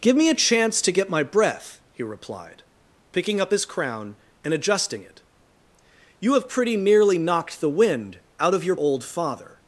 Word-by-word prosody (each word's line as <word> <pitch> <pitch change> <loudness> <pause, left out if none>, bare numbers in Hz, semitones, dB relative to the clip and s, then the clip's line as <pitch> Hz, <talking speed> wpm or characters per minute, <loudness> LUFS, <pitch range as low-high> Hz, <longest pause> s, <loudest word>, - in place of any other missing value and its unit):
'Give 245 +3 +4
me 315 +2 +5
a 315 - +3
chance 225 -1 +3
to 190 - +2
get 195 +1 0
my 160 -3 0
breath,' 210 +8 -1
he - - -12
replied, - - -13 0.5
picking 200 +3 -2
up 190 -1 -2
his 205 - +1
crown 110 -5 -7 0.3
and 150 - -3
adjusting 195 +6 -1
it; - - -26 1.0
'you 240 +7 +1
have 255 -2 +1
pretty 250 -3 -1
nearly 205 -2 +4
knocked 165 0 -2
the 155 - 0
wind 115 - 0 0.2
out 175 +3 +2
of 185 - -3
your 185 +1 0
old 140 -5 -1
father. 170 -2 -8
190 Hz, 180 wpm, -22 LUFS, 155-220 Hz, 1.0 s, me